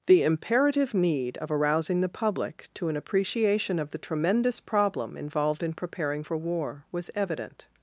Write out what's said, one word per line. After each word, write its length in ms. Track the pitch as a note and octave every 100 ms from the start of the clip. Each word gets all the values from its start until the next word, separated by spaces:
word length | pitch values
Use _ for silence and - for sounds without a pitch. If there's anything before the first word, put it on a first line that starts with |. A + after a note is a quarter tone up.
| -
The 160 | F#3
imperative 680 | D3 D#3+ - A#3 C#4+ C#4+ C#4
need 440 | G3+ F3 D3 B2 -
of 140 | D3+
arousing 500 | D3+ D3 D#3 D#3+ F3+
the 80 | F#3
public 600 | - A3 E3+ A2 - -
to 140 | - E3
an 80 | D3
appreciation 800 | - G3 F#3+ A#3 G#3+ G#3 - E3+
of 120 | D3
the 60 | D#3+
tremendous 600 | - D#3 D#3+ A#3 B3 -
problem 560 | - G#3 G3+ C#3 A2+
involved 480 | D3 D3 D3+ D3+ D3+
in 100 | E3
preparing 500 | D#3+ F3 - D3 D3
for 160 | D3+ D#3+
war 480 | E3 F3 C#3 D3 _
was 200 | F3 F3
evident. 520 | G#3 F#3+ D#3+ A2+ - - _